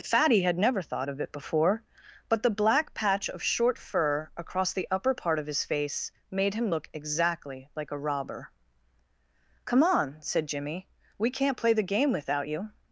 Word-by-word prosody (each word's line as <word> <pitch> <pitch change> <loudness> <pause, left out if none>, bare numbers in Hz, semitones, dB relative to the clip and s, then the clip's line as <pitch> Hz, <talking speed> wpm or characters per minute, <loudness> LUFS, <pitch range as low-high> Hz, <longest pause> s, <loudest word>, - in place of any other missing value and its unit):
Fatty 250 -10 +5
had 180 -1 +2
never 210 +2 +3
thought 140 -4 -4
of 140 +1 -6
it - - -4
before, 160 +9 +1 0.4
but 225 -1 +2
the 245 - +4
black 220 +8 +2
patch 200 -2 +1
of - - -8
short 240 +1 +3
fur 150 0 -1
across 185 +2 -2
the 185 -2 -3
upper 190 +8 +2
part 165 -9 -1
of 155 - -3
his 150 -1 0
face 145 -1 -2 0.2
made 195 +1 +1
him 230 -1 0
look 160 -2 -2
exactly 150 -3 -2
like 150 -1 -6
a 145 - -4
robber. 140 -2 -4 1.2
"Come 260 +5 +5
on!" 155 - +2
said 155 +1 -1
Jimmy. 150 +5 -5 0.3
"We 230 +4 +2
can't 270 0 0
play 230 0 +4
the 215 -1 +2
game 230 +9 +2
without 145 -3 -2
you." 155 +8 -5
180 Hz, 180 wpm, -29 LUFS, 150-220 Hz, 1.2 s, Fatty